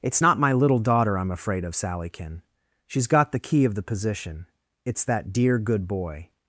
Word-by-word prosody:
"It's 125 +6 +1
not 170 -1 +5
my 140 -2 +4
little 130 0 +4
daughter 115 -3 +2
I'm 95 0 -3
afraid 90 +1 -5
of, 85 -1 -8
Sallykin. 85 -1 -7 0.4
She's 130 -3 -1
got 150 +3 +4
the 130 - -1
key 145 +2 +2
of 120 -6 +1
the 105 - -5
position. 95 -5 -6 0.4
It's - - -3
that 95 - -3
dear 125 0 +3
good 105 -4 -2
boy." 85 -4 -7
105 Hz, 195 wpm, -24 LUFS, 90-125 Hz, 0.4 s, not